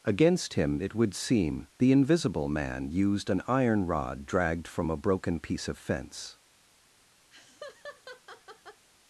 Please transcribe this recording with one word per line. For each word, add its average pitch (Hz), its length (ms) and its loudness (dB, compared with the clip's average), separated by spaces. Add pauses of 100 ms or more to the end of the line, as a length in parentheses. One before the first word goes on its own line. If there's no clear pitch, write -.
Against 156 520 2
him 73 260 0
it 98 140 -4
would 107 180 2
seem 78 540 0 (100)
the 127 140 6
Invisible 131 580 4
Man 69 400 -4
used 98 400 0
an 92 180 0
iron 117 380 2
rod 71 400 -2
dragged 85 420 0
from 82 220 -2
a 80 80 -2
broken 95 420 0
piece - 280 -6
of 73 100 -6
fence. - 640 -8 (2750)